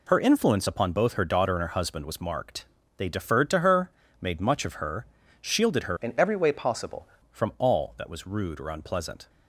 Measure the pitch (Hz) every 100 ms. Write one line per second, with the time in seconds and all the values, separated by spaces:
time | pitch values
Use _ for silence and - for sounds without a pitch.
0 | - 180 254 285 160 101 - - 95 90
1 | 120 - 85 90 95 90 85 95 87 80
2 | 73 - 87 78 - - - _ _ _
3 | 95 92 - 117 147 185 185 185 180 _
4 | _ _ 92 82 101 143 92 - 76 87
5 | - _ _ _ - - 226 135 - 87
6 | 120 135 180 208 160 143 131 113 - -
7 | - _ _ - 110 - 127 95 67 -
8 | - 82 92 104 92 78 71 78 76 90
9 | 85 - - _